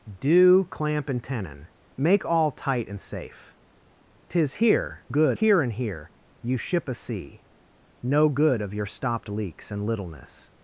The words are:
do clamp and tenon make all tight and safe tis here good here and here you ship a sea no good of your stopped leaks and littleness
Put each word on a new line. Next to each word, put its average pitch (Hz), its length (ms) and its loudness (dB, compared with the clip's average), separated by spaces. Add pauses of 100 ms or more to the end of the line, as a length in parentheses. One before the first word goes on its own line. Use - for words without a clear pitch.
(100)
do 180 600 6
clamp 151 380 -2
and 127 140 -2
tenon 82 440 -6 (280)
make 175 300 2
all 165 240 2
tight 127 380 -2
and 101 120 -8
safe - 560 -10 (760)
tis 160 260 0
here 113 520 0
good 143 320 2
here 208 260 4
and 123 140 0
here 95 380 -6 (280)
you 127 160 -2
ship - 320 -2
a 127 60 -4
sea 95 520 -8 (560)
no 147 280 4
good 135 320 2
of 98 120 -6
your 104 120 -2
stopped 117 420 -4
leaks 101 420 -6
and 104 160 -4
littleness 87 680 -6 (120)